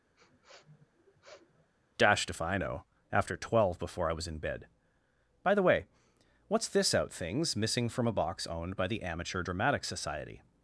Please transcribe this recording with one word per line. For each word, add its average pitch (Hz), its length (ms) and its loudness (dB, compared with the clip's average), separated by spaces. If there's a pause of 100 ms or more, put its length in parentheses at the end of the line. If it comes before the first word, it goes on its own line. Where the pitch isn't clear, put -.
(2000)
"Dashed 104 320 6
if - 120 -6
I 90 160 0
know. 69 260 -4 (280)
After 101 240 2
twelve 98 420 2
before 85 320 -2
I 82 40 0
was 85 140 -6
in 78 100 -8
bed. 76 300 -6 (760)
By 190 100 4
the 202 80 4
way, 107 240 4 (600)
what's 220 200 0
this - 260 2
out 87 180 2
things 113 440 -2
missing 110 320 0
from 117 200 0
a 113 40 2
box 98 340 -2
owned 85 300 -6
by 92 120 0
the 107 140 -4
Amateur 85 400 -4
Dramatic 95 440 -2
Society? 73 580 -8 (220)